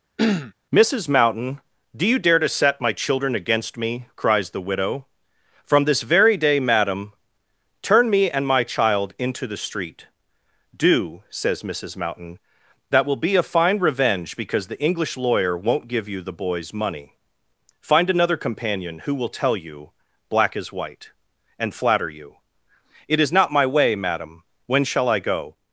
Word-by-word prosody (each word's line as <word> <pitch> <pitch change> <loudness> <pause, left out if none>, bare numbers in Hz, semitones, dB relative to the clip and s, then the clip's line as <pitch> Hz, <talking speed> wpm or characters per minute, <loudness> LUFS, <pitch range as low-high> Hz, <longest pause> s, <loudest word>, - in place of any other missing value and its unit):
"Missus 220 - +4
Mountain, 130 +1 +2 0.4
do 175 - 0
you 250 +5 +4
dare 170 -6 +5
to 160 - +1
set 140 -1 +2
my 120 -3 +1
children 135 +6 -1
against 115 -1 -1
me?" 120 +1 -5
cries 105 -5 +1
the - - -6
widow. 95 +8 -4 0.6
"From 145 -1 +4
this 145 -3 +2
very 195 - +6
day, 150 -3 +3
madam" 105 -5 +1 0.7
"Turn 230 +3 +5
me 195 -1 +4
and 135 -2 -2
my 130 -2 +3
child 105 -4 0
into 125 +1 -4
the 105 -2 -8
street? 90 -6 -8 0.7
Do," - - +2
says - - -3
Missus - - -8
Mountain. 85 0 -8 0.5
"That 135 +1 +4
will 140 -1 -1
be 175 +4 0
a 180 - +6
fine 175 +4 +2
revenge 125 - 0
because - - -3
the - - -10
English 160 -1 -1
lawyer 120 -8 0
won't 120 +8 -1
give 115 -3 -3
you 100 -2 -7
the 95 +1 -9
boy's 85 -2 -5
money. 105 -9 -6 0.7
Find 170 +5 +3
another 175 -1 +2
companion 100 - -5
who 140 - -4
will 125 -4 -4
tell - - -1
you 75 -4 -15 0.4
black - - +2
is - - -7
white, - - -10 0.5
and - - -4
flatter - - +1
you: 75 -1 -18 0.7
it 155 +1 +1
is 155 +1 +2
not 190 -3 +5
my 145 -2 +4
way, 130 -4 +3
madam. 85 -4 -6 0.2
When 135 +3 +2
shall 125 -1 0
I 110 - +2
go? 90 - -4
125 Hz, 165 wpm, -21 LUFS, 100-150 Hz, 0.7 s, very